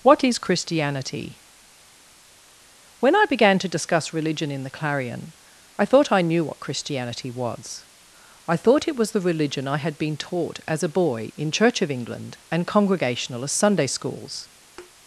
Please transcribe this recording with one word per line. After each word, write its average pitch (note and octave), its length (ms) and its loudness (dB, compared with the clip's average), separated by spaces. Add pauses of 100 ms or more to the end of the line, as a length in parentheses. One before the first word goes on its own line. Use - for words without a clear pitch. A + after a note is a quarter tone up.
What C4 200 8
is B3 160 2
Christianity? D3 1000 -4 (1600)
When C#4 140 6
I G#4 140 6
began G3+ 300 4
to F#3 100 -4
discuss - 420 -2
religion D#3 380 -4
in C#3 140 -6
the C3 80 -8
Clarion C#3 640 -4 (440)
I G3+ 80 4
thought C#4 260 4
I G3 120 4
knew E3 200 2
what - 160 -6
Christianity C3 720 -6
was. A#2+ 560 -8 (640)
I E3 100 2
thought C4+ 300 4
it D#4+ 80 -4
was A3+ 160 0
the G#3 100 -2
religion D#3 460 0
I C#3 100 -2
had D3+ 220 -4
been D3+ 180 -2
taught - 500 -4
as D#3+ 140 -2
a F3+ 80 -2
boy D3 480 0
in D3+ 140 -4
Church - 320 2
of D3 80 -2
England A#2 460 -8 (140)
and E3+ 140 0
Congregationalist D3 920 0
Sunday G3 300 4
schools. - 640 -8 (580)